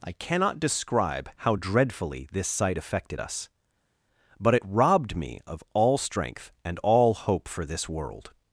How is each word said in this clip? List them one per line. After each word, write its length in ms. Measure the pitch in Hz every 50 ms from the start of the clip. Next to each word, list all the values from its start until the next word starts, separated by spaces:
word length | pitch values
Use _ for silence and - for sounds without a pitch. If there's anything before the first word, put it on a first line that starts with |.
| -
I 100 | 92 87
cannot 460 | _ - - 170 180 190 202 - 156
describe 680 | 160 143 - - - - 120 117 98 82 69 69 69 - -
how 180 | _ - 117 107
dreadfully 760 | 98 90 95 98 120 139 123 - - 95 76 67 65 69 -
this 160 | - 98 92
sight 300 | - - - 107 95 92
affected 440 | 80 - - - 92 - _ - -
us; 300 | - - - - - _ _ _ _ _ _ _ _ _ _ _ _ _ _ _ _ _ _ _
but 160 | 104 117 120
it 80 | 120 -
robbed 540 | 95 98 110 127 160 196 185 135 104 - 85
me 240 | 76 60 - - _
of 160 | - 82 78 - _ _
all 240 | 104 110 123 139 135
strength 520 | - - - 101 76 60 - - - - _ _ _
and 140 | 85 87 -
all 340 | - - 113 123 120 117
hope 340 | 104 - - - 98 85 _
for 200 | - - - 82
this 240 | 71 80 - - -
world. 420 | 80 78 73 60 50 52 - - _ _ _ _